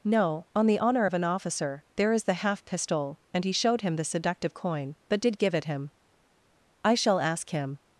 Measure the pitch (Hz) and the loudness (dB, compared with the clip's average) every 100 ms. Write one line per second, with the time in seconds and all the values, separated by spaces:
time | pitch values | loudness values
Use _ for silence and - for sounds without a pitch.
0 | 208 220 175 156 - 214 220 208 226 254 | 2 2 2 0 -4 2 4 4 2 2
1 | 196 175 170 185 175 - 147 139 _ - | 2 0 0 -2 -4 -4 -6 -6 _ -2
2 | 208 226 - 175 202 202 - 175 - 160 | 2 2 0 0 -2 -4 -6 -6 -2 -2
3 | 143 156 _ 180 185 185 233 233 196 160 | -2 -8 _ -2 -2 0 0 0 0 -2
4 | 160 175 175 180 160 - 180 151 135 156 | -2 -2 -2 -2 -6 -4 -4 -4 -6 -12
5 | _ 208 240 208 196 170 156 143 143 _ | _ 0 0 2 0 0 -2 -6 -6 _
6 | _ _ _ _ _ _ _ _ 208 233 | _ _ _ _ _ _ _ _ 0 2
7 | 226 185 143 165 - 156 139 139 _ | 2 2 2 -2 -4 -6 -4 -8 _